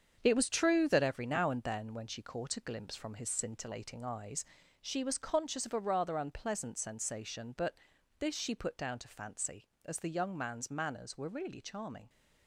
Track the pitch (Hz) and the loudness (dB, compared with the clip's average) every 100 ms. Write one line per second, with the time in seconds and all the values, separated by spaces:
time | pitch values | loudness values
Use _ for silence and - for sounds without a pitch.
0 | _ - 240 240 - - 330 330 311 151 | _ 4 6 6 4 6 6 8 8 8
1 | 135 - 120 156 170 123 117 107 110 113 | 6 2 0 4 4 2 0 -2 -2 -6
2 | 110 - - 120 127 - - 110 104 - | -6 -8 -6 -6 -4 -4 -4 -6 -6 -8
3 | 110 107 117 - 117 110 120 110 107 120 | -8 -6 -2 -2 -2 -6 -6 -6 -6 -6
4 | 123 113 104 127 - - - _ - 269 | -6 -6 -6 -8 -8 -18 -20 _ -4 -2
5 | 262 262 - 320 311 262 233 233 202 185 | 0 -2 2 2 2 -4 -2 0 4 4
6 | 175 156 143 - 226 208 120 - 113 110 | 4 0 -2 -4 -2 -2 -2 -4 -6 -4
7 | - 110 110 - 117 127 - - - _ | -4 -4 -6 -8 -8 0 0 -2 -20 _
8 | _ _ 302 - - 226 175 - 135 123 | _ _ -2 -2 -2 -2 -2 -2 -4 -4
9 | - - 104 - - 104 _ _ - 160 | -8 -10 -10 -4 -4 -6 _ _ -8 -4
10 | 170 165 190 175 123 120 123 143 156 120 | 0 0 0 0 -2 -2 -4 -2 -2 -4
11 | 123 - 147 247 370 127 - 202 214 101 | -10 -6 -4 -4 -6 -8 -10 -8 -8 -8
12 | 110 _ _ _ | -14 _ _ _